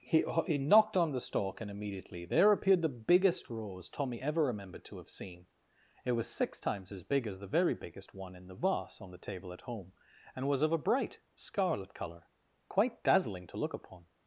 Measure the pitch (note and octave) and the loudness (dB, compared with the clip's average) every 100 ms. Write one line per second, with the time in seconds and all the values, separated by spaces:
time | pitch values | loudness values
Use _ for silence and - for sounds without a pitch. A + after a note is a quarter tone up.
0 | - D#3+ - B2 - C#3+ C#3 G#3 G#3+ F#3 | 4 2 4 0 0 0 6 6 6 2
1 | D#3+ C3+ - A#2 G2 - G2+ G2+ G#2 G2 | 2 0 0 0 -2 -4 -8 -4 -4 -6
2 | - F2+ F2 B2 G#3 G#3 F#3+ F3+ D#3+ A#2+ | -6 -8 0 4 6 4 4 4 4 -2
3 | A2 F3 F#3+ - - A2+ G#2+ F#2 - - | 4 6 6 0 -6 -6 -4 -6 -8 -4
4 | C3+ A#2+ C3+ D#3 C#3+ G#2+ F#2+ F2+ - F#2+ | -2 -2 -2 2 2 0 -6 -10 -10 -10
5 | E2+ - G2 F2 F2+ _ _ _ _ _ | -8 -8 -8 -10 -18 _ _ _ _ _
6 | B2+ A#2 A2 - - - - G#2 F#2 G2 | 0 0 0 0 0 0 -4 -4 -6 -8
7 | - C#3 A2+ F#2+ F#2+ C#3+ F3+ A2 F2 G2 | 0 0 0 -6 -2 0 2 0 -6 -10
8 | - F#2+ F#2 F#2 F2+ F#2+ F3 B2+ F#2 - | -12 -10 -8 -10 -12 -2 0 0 -4 -10
9 | F#2+ F2 - F#2 F2+ F2+ - A2+ F#2 _ | -10 -8 -6 -6 -8 -10 -8 -8 -10 _
10 | _ - - - C#3 C3+ D3+ D#3+ E3+ B3+ | _ -20 -14 -6 -2 0 2 0 2 0
11 | - - _ - - - F#3 A#2+ F#2+ - | -2 -8 _ -6 -4 0 0 0 -4 -6
12 | F2 E2+ _ _ _ _ _ - G3+ - | -8 -8 _ _ _ _ _ 2 2 2
13 | - E3 C3+ F#2 F#2 G#2+ D#3 - - F#2 | 4 4 4 -6 -6 -4 -2 -4 -10 -18
14 | E2+ _ | -18 _